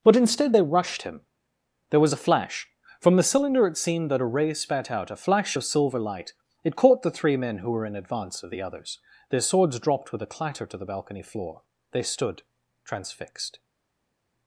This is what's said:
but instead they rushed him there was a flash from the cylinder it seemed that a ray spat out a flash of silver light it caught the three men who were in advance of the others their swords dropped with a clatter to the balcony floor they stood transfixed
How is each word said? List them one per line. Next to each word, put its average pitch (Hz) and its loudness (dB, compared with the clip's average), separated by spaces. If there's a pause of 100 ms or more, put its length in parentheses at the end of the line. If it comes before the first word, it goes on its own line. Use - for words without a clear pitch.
but 220 10
instead 247 4
they 220 8
rushed 175 0
him 80 -12 (680)
there 151 4
was 147 4
a - -6
flash - 0 (320)
from 180 6
the 175 4
cylinder 262 2
it 160 -4
seemed 165 -2
that 131 0
a 127 0
ray 147 -2
spat 139 -6
out 98 -6
a 101 -10
flash 196 -2
of 131 -4
silver 135 0
light 101 -8 (300)
it 160 -2
caught 254 6
the 170 0
three 147 0
men 120 -4
who 117 -6
were 110 -2
in 104 -10
advance 98 -8
of 90 -16
the 92 -8
others 85 -12 (300)
their 127 0
swords 165 2
dropped 143 -2
with 107 -8
a 104 -10
clatter - -8
to 101 -14
the 95 -10
balcony 98 -10
floor 85 -10 (300)
they 123 -4
stood 113 -6 (420)
transfixed - -12 (880)